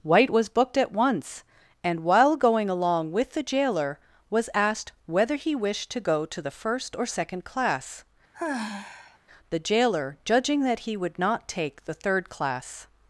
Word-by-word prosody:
White 175 +11 +7
was 225 -1 +3
booked 250 +4 +2
at 260 - +3
once, 235 +6 0 0.4
and 170 -1 0
while 230 - +6
going 225 -7 +3
along 175 -3 0
with 245 +7 -1
the 310 - -2
jailer 230 - 0 0.3
was 225 +2 0
asked 210 +1 +1
whether 205 - +2
he 305 +2 -2
wished 205 -5 -3
to 250 - -4
go 155 -8 0
to 175 - -9
the 140 -4 -6
first 230 - -4
or 240 - -2
second 180 -4 -5
class, 255 +4 -3 1.4
the 165 - -2
jailer 165 - +1
judging 260 +6 +3
that 240 -4 0
he 225 -2 -5
would 175 -4 -5
not 195 +6 0
take 155 -6 -6
the 160 - -6
third 190 +3 -1
class. 135 -4 -6
210 Hz, 165 wpm, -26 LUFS, 170-245 Hz, 1.4 s, White